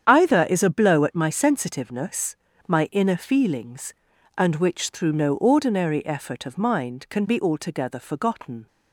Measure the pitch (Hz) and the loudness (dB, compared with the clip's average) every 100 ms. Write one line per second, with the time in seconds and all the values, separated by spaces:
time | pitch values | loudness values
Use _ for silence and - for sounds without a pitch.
0 | - 277 359 196 - 185 196 - 208 160 | 6 6 6 4 4 2 2 4 4 4
1 | 151 170 160 - 285 285 - - 123 123 | 2 0 -2 2 2 2 -2 -6 -8 -6
2 | 185 - - - _ _ - 160 156 202 | -6 -6 -8 -12 _ _ -2 0 0 0
3 | 190 175 - 269 240 131 117 127 - _ | 0 0 0 0 2 -2 -8 -14 -14 _
4 | _ _ _ - 180 156 180 - - - | _ _ _ -2 0 2 -2 -2 -10 -4
5 | 165 151 147 139 233 208 254 190 170 151 | -2 0 0 2 2 4 2 0 0 -2
6 | - 143 - 127 135 147 233 202 123 127 | -4 -8 -8 -12 -10 -4 -2 -2 -4 -10
7 | - 208 202 233 180 151 - 151 127 123 | -8 -6 -2 0 0 -2 -6 -6 -6 -8
8 | - 143 233 - - 117 110 _ _ | -10 -4 -4 -4 -12 -14 -16 _ _